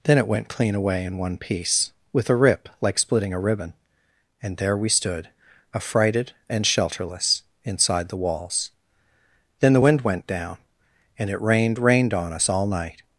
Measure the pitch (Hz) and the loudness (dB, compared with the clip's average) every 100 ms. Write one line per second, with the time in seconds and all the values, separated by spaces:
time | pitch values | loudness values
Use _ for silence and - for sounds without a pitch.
0 | - 147 107 107 - - 113 101 98 92 | 4 4 4 -2 -4 -2 0 0 0 -2
1 | 92 92 92 90 - 92 85 - - _ | -4 -6 -6 -6 -6 -6 -2 -2 -2 _
2 | _ 135 113 123 135 101 - _ 101 - | _ -2 0 4 4 4 -6 _ -2 0
3 | - 117 101 90 101 104 85 - _ _ | 0 0 0 -2 -2 -2 -6 -14 _ _
4 | _ _ _ _ 101 90 98 101 110 - | _ _ _ _ -12 -4 -2 0 0 0
5 | 95 85 - _ _ _ _ 117 - 113 | -2 -8 -10 _ _ _ _ -8 -2 0
6 | 107 113 127 _ _ 113 107 - 87 - | 2 0 -6 _ _ -4 0 0 -2 -4
7 | 87 90 - - _ _ - 95 - 87 | -10 -6 -2 -4 _ _ -10 -2 0 0
8 | 87 95 90 80 87 - - _ _ _ | -4 -4 -4 -4 -6 -8 -8 _ _ _
9 | _ _ _ _ _ _ 135 131 135 151 | _ _ _ _ _ _ 6 8 6 4
10 | 117 92 - 92 85 95 _ _ _ _ | 0 -4 -6 -8 -6 -12 _ _ _ _
11 | _ - 104 98 110 110 113 113 123 123 | _ -8 -6 -2 2 2 2 2 4 4
12 | 123 98 85 80 - 95 101 92 82 - | 2 -2 -4 -4 -2 0 0 -2 -6 -12
13 | _ | _